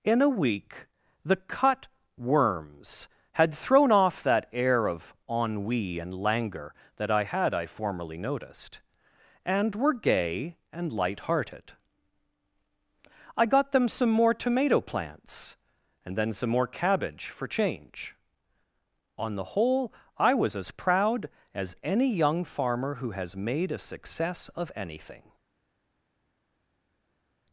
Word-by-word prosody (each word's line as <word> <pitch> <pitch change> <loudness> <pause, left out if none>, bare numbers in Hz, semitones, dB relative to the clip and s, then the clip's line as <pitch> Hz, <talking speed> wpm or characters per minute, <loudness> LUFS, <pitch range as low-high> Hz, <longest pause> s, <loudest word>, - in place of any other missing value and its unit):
In 225 +3 +4
a 285 +1 +6
week 130 - -2 0.4
the 190 - +4
cut 260 +8 +1 0.3
worms 105 - 0 0.3
had 160 -1 +4
thrown 265 - +6
off 190 -4 +5
that - - +3
air 125 -1 +3
of 85 -2 -6 0.2
ennui 110 -4 -2
and 90 +2 -8
languor 105 +2 -2 0.2
that 105 0 -3
I 105 -1 +4
had 185 - 0
I 85 -1 -2
formerly 85 -4 -6
noticed, 85 - -8 0.6
and 200 +3 +1
were 285 +8 +3
gay 150 - 0 0.2
and 170 -1 -5
light 95 -2 -2
hearted. - - -3 1.6
I 230 - +6
got 275 +4 +3
them 255 -2 +5
some 240 +1 +1
more 230 +1 +5
tomato 245 +3 +2
plants, 80 -5 -8 0.5
and 90 +1 -9
then 110 +1 0
some 115 +4 -3
more 125 +2 +2
cabbage 175 - -1
for - - -8
change. - - -3 1.0
On 110 -1 -4
the 95 -2 -7
whole 250 +3 +2 0.2
I - - +5
was 110 - +1
as 95 -2 -6
proud 200 +6 +1 0.2
as 95 -2 -5
any 250 +7 +2
young 165 -3 +2
farmer 130 -2 -2
who 125 -2 -6
has 90 -2 -7
made 125 - -2
a - - -3
success 170 +2 -5
of 175 -1 -5
anything. 80 -6 -11
130 Hz, 130 wpm, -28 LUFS, -, 1.6 s, a